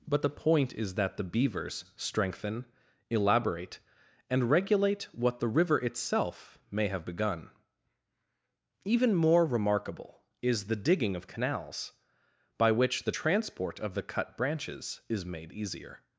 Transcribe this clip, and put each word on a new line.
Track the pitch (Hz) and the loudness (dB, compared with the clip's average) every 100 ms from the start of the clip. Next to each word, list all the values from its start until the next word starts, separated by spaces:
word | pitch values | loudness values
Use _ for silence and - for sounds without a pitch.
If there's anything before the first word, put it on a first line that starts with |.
| - | -2
But | 147 | 0
the | 143 | 0
point | 143 156 160 127 | 0 2 2 2
is | - 101 | -2 -4
that | 95 95 - | 0 -2 -2
the | |
beavers | 92 107 135 90 82 - - - | -2 2 2 0 -6 -8 -14 -10
strengthen, | - - 95 - 104 110 131 _ _ _ _ | -4 0 0 -2 -6 -6 -10 _ _ _ _
elaborate, | 113 101 117 113 85 90 - _ _ _ _ _ | 0 4 4 2 -4 -8 -14 _ _ _ _ _
and | 127 120 | 0 4
regulate | 160 196 202 202 202 - | 2 4 2 2 0 -6
what | 120 120 120 | 0 0 2
the | 120 | 0
river | 113 175 151 | 2 4 2
itself | 120 - - 220 98 - - - _ | 2 -4 -2 0 0 -4 -20 -20 _
may | 104 104 | 0 0
have | 95 | 0
begun. | 82 87 104 82 - _ _ _ _ _ _ _ _ _ _ _ _ _ | -4 -2 -2 -2 -8 _ _ _ _ _ _ _ _ _ _ _ _ _
Even | 196 233 247 | -2 2 4
more | 180 160 170 | 4 6 6
remarkable | 165 120 104 104 - 85 - - _ _ | 4 2 2 0 -2 -10 -14 -18 _ _
is | 123 110 98 | -2 -2 -2
the | |
digging | 110 107 175 107 | -2 2 2 0
of | 92 - | -2 -8
canals, | - 127 117 73 - - _ _ _ _ _ _ _ | -6 -4 -4 -6 -10 -12 _ _ _ _ _ _ _
by | 113 | 4
which | 110 127 - | 4 2 0
the | - | -4
transport | - 156 202 220 - 90 - | -2 0 0 -2 -6 -6 -4
of | 107 | -6
the | 95 | -6
cut | - - - - | -4 -6 -6 -4
branches | 131 156 - 71 - - _ | -4 -4 -6 -10 -10 -12 _
is | 110 87 | -4 -4
made | 85 80 | -8 -10
easier. | 101 101 82 71 - _ | -8 -6 -8 -12 -16 _